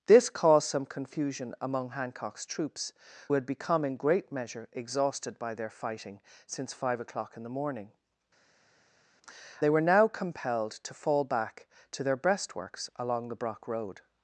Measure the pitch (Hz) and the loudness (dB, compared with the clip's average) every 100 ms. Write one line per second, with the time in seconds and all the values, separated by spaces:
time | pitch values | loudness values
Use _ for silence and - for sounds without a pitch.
0 | - 233 - - 170 151 - 143 135 - | 10 8 8 2 6 6 6 -4 -4 -8
1 | 131 - 143 131 120 - 135 135 127 135 | -6 -4 -4 -4 -8 -6 -4 -4 -4 -6
2 | 127 127 110 - - - 151 - - _ | -8 -6 -10 -8 -10 -4 -4 -4 -12 _
3 | - - - 143 127 135 - 165 143 131 | -20 -20 0 0 0 -8 0 0 0 0
4 | 143 185 - 139 117 120 110 127 117 135 | 2 2 0 -8 -8 -10 -10 -10 -4 0
5 | 139 - 127 110 117 110 110 - 120 110 | 0 -2 -10 -8 -8 -6 -8 -6 -8 -8
6 | 107 101 _ - - - 131 - 131 120 | -12 -16 _ -20 -14 -10 -10 -4 -2 -2
7 | 117 123 107 117 117 131 147 123 104 _ | -4 -8 -8 -12 -10 -6 -6 -6 -12 _
8 | _ _ _ _ _ _ _ _ _ _ | _ _ _ _ _ _ _ _ _ _
9 | _ _ - - - - 151 156 160 190 | _ _ -20 -20 -20 0 2 4 6 6
10 | 220 - 185 - 131 117 110 - - 127 | 6 2 -8 -6 -4 -2 -2 -8 -16 -6
11 | 156 147 131 123 107 - - - _ - | 0 2 2 -2 -2 -10 -20 -20 _ -6
12 | 135 131 175 196 - 90 92 - - - | -2 2 2 0 -2 -10 -10 -12 -14 -8
13 | 123 120 120 113 117 107 - 113 104 95 | -4 -4 -4 -6 -6 -6 -6 -6 -6 -12
14 | _ _ | _ _